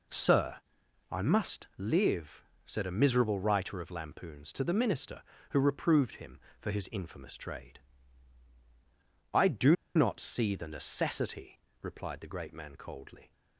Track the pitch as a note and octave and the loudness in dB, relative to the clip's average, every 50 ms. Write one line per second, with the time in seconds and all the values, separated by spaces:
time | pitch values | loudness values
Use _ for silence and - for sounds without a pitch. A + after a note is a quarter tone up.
0 | _ _ - - - - D#3+ A2 D2 C2+ - - _ _ _ _ _ _ _ _ | _ _ -4 0 4 6 6 6 4 0 -8 -12 _ _ _ _ _ _ _ _
1 | _ _ - F2+ F#2+ A#2+ F3+ A3 F3 - - - - _ _ - G2 G#2+ C#3 F3+ | _ _ -4 -2 2 2 2 2 2 -2 -6 -6 -8 _ _ -8 -4 0 0 2
2 | A3 E3 G#2 F2 D#2 - - - _ _ _ _ _ - - A2 F#2+ F#2 F2+ G2+ | 2 2 0 -2 -6 -12 -20 -20 _ _ _ _ _ -8 -6 -4 -4 -2 2 4
3 | C#3 C#3 A#2 B2 A#2+ G#2+ G#2 F#2+ F#2 G#2+ G#2 G2 F2+ - - F#2 F2 - F#2 E2 | 4 4 6 4 4 2 0 0 2 2 2 2 0 -4 -6 -8 -8 -6 -6 -8
4 | D#2+ D#2 - - - E2 D2+ D2 D2+ - - - C3 D3+ F3+ G#3+ B3+ A#3 D#3+ - | -6 -8 -10 -10 -12 -12 -12 -12 -12 -10 -4 -2 0 0 2 2 2 2 0 -2
5 | - - - - - _ - - - _ - C#3+ C3+ C#3+ C#3 - - F3 D#3+ D3+ | -4 -8 -10 -14 -14 _ -20 -20 -16 _ 0 2 2 2 0 0 2 4 4 4
6 | C3+ - - - E2 B1 C2+ - - - - _ - G#2+ F#2+ G#2 G2 - - G2+ | 4 2 -4 -14 -14 -14 -14 -18 -20 -20 -20 _ -4 -2 -2 -2 -4 -2 -4 -6
7 | F2 - - C2+ C2+ - - - - F2 D2+ C2+ C#2+ - - - _ _ _ _ | -6 -6 -10 -14 -12 -12 -12 -10 -8 -8 -8 -8 -10 -14 -20 -20 _ _ _ _
8 | - - - - - - - - - - - - _ _ _ _ _ _ _ _ | -20 -20 -20 -20 -20 -20 -20 -20 -20 -20 -20 -20 _ _ _ _ _ _ _ _
9 | _ _ _ _ _ _ - B2+ F3 G3 B2 - B2+ C#3 E3+ - _ _ _ E3 | _ _ _ _ _ _ 2 4 4 4 2 4 6 6 6 6 _ _ _ 4
10 | B2+ G#2 - - - - - - A#2 G#2 G2 E2+ E2+ D#2 D2+ D2 - - - - | 4 4 2 -2 -6 -4 0 0 0 0 0 -2 -4 -8 -8 -8 -8 -6 -2 -2
11 | E3 D3+ - - - - - - C2+ - - _ _ _ _ _ - F2+ - - | 0 0 0 -2 -2 -4 -4 -10 -12 -14 -20 _ _ _ _ _ -10 -10 -8 -6
12 | - E2 D2 D2 - D#2 F#2 F2+ E2+ E2 - D#2+ D#2 D2 C#2 - - - D2 C2+ | -6 -6 -6 -8 -10 -10 -8 -8 -8 -8 -10 -12 -12 -12 -12 -12 -12 -10 -10 -10
13 | C2+ - - - - _ _ _ _ _ _ | -12 -16 -18 -20 -20 _ _ _ _ _ _